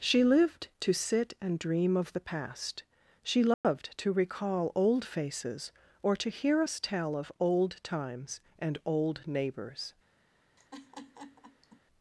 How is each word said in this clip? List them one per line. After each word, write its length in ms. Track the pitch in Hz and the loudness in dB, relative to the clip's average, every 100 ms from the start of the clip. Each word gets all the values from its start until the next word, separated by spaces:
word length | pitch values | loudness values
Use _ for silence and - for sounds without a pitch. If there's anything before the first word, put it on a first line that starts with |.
She 200 | - 247 | 4 4
lived 460 | 247 285 339 - - _ | 6 6 4 0 -16 _
to 140 | - | 0
sit 420 | 180 - 226 233 - | 0 0 0 -2 -6
and 200 | 196 170 | -4 -2
dream 360 | 165 165 180 | 0 2 4
of 160 | 185 170 | 2 0
the 60 | 175 | -8
past. 640 | - 160 117 127 - - - _ _ _ | -6 -6 -6 -8 -10 -10 -18 _ _ _
She 220 | - 247 | 0 2
loved 520 | 233 226 202 139 - - | 4 4 2 0 -6 -4
to 120 | 202 | 0
recall 600 | 190 185 - 202 190 165 | 2 0 -2 -2 0 0
old 320 | - 196 247 | 2 4 2
faces, 680 | - 170 143 - 120 120 - _ _ _ | -2 -4 -4 -4 -6 -8 -12 _ _ _
or 140 | 202 | -2
to 160 | 196 226 | 0 -2
hear 320 | - 277 302 | -2 2 2
us 180 | 320 - | 0 -4
tell 360 | - 190 160 147 | -4 -4 -2 -4
of 160 | 147 - | -6 0
old 380 | 175 180 185 - | 2 4 2 -2
times 560 | - 165 135 123 135 - _ _ | -6 -6 -4 -8 -12 -14 _ _
and 200 | 160 - - | -4 -4 -2
old 420 | 156 156 151 - | 0 0 -2 -4
neighbors. 680 | 143 135 127 107 139 - _ _ _ _ _ _ _ _ 277 - - 277 - 277 _ - _ _ - _ _ | -2 -2 -6 -12 -10 -14 _ _ _ _ _ _ _ _ -20 -20 -20 -20 -20 -20 _ -20 _ _ -20 _ _